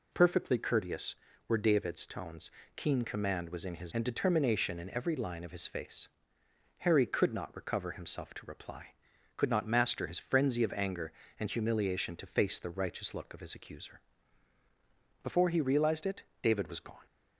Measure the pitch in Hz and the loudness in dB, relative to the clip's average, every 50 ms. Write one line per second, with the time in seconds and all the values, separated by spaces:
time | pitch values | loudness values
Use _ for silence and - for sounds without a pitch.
0 | _ _ _ - 175 175 - 180 - - 131 113 - - 120 110 95 90 85 80 | _ _ _ 6 6 6 6 0 2 2 0 0 2 0 0 0 0 0 -4 -4
1 | - - - _ _ _ - _ _ - 117 107 101 110 104 101 - 87 82 - | -4 -6 -8 _ _ _ -20 _ _ 0 0 2 4 4 4 4 2 0 -4 -4
2 | - - - 104 92 82 82 80 - - - - - _ _ - - 151 139 127 | -6 -6 -6 -8 -8 -8 -10 -10 -12 -14 -14 -18 -20 _ _ -4 0 2 2 2
3 | 117 - - 107 101 98 95 87 85 82 85 85 87 92 85 - 90 85 - 117 | 0 0 -2 0 0 2 0 0 -2 -4 -6 -4 -4 -4 -6 -6 -8 -4 -4 -2
4 | 113 123 117 - - 185 175 165 143 123 110 101 - - 87 85 87 92 - 123 | -2 -2 -2 0 2 2 4 4 4 2 2 2 0 -4 -4 -6 -8 -6 -6 -2
5 | 127 175 160 139 110 92 87 82 85 85 87 87 - - - 76 76 - - - | -2 -2 -2 -2 -2 -4 -4 -6 -8 -8 -6 -6 -6 -4 -4 -6 -8 -6 -10 -10
6 | - - _ _ _ _ _ _ _ _ _ _ _ _ _ _ - 180 165 147 | -10 -12 _ _ _ _ _ _ _ _ _ _ _ _ _ _ 2 4 6 6
7 | 123 - - - - 139 113 101 80 - - - - - - 101 90 90 - - | 4 4 4 2 2 2 2 -4 -6 -8 -12 -12 -6 -4 -4 -2 -2 -4 -8 -6
8 | 87 - - - 82 - - - - - 78 _ - - - 64 - - _ _ | -6 -4 -4 -4 -6 -8 -12 -14 -12 -12 -14 _ -12 -12 -12 -12 -14 -16 _ _
9 | _ _ _ _ _ _ _ - - 123 120 107 104 107 113 120 123 120 - - | _ _ _ _ _ _ _ 0 2 4 4 2 2 4 4 4 4 2 0 -2
10 | 85 - 90 - - - - 131 139 139 120 117 117 98 - 101 98 98 92 85 | -4 -4 -4 -8 -2 2 2 4 4 4 4 2 2 2 2 -2 0 0 0 -2
11 | 82 80 _ - - - _ - 107 104 - 117 110 113 113 110 104 95 92 92 | -4 -6 _ -16 -20 -20 _ -6 -6 -2 -2 -2 0 0 2 2 2 0 0 -2
12 | - - 87 - - 92 - - 107 95 - - - 87 85 92 95 90 - - | -4 -6 -6 -10 -12 -2 2 2 2 2 0 -4 -4 -6 -4 -2 -4 -2 -4 -6
13 | - - - 90 - _ - 82 85 80 - - - - 80 73 - - - - | -8 -6 -6 -6 -8 _ -12 -12 -10 -10 -10 -12 -12 -14 -12 -12 -12 -16 -16 -20
14 | _ _ _ _ _ _ _ _ _ _ _ _ _ _ _ _ _ _ _ _ | _ _ _ _ _ _ _ _ _ _ _ _ _ _ _ _ _ _ _ _
15 | _ _ _ _ - 131 - 175 180 175 160 170 139 131 135 147 151 156 160 156 | _ _ _ _ -10 0 2 2 2 4 2 2 2 2 2 4 4 2 0 0
16 | - 190 190 - - _ _ _ - 113 110 101 87 - - - _ - - - | -2 -4 -6 -6 -14 _ _ _ 2 2 2 2 0 -4 -6 -10 _ -10 -16 -16
17 | - _ _ _ _ _ _ | -20 _ _ _ _ _ _